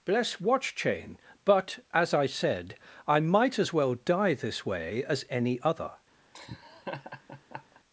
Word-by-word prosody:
"Bless 225 Hz, +2 st, 0 dB
watch 260 Hz, +7 st, +1 dB
chain, -, -, -3 dB, 0.3 s
but, 195 Hz, +3 st, +3 dB
as 170 Hz, +1 st, +3 dB
I 145 Hz, -, +4 dB
said, 90 Hz, -7 st, -3 dB, 0.3 s
I 150 Hz, 0 st, +5 dB
might 210 Hz, -, +3 dB
as 195 Hz, -, +1 dB
well 140 Hz, -6 st, +2 dB
die 175 Hz, +9 st, +2 dB
this -, -, -6 dB
way -, -, -4 dB
as -, -, -2 dB
any 125 Hz, 0 st, -1 dB
other. 160 Hz, +1 st, -2 dB
170 Hz, 130 wpm, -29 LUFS, 140-205 Hz, 0.3 s, I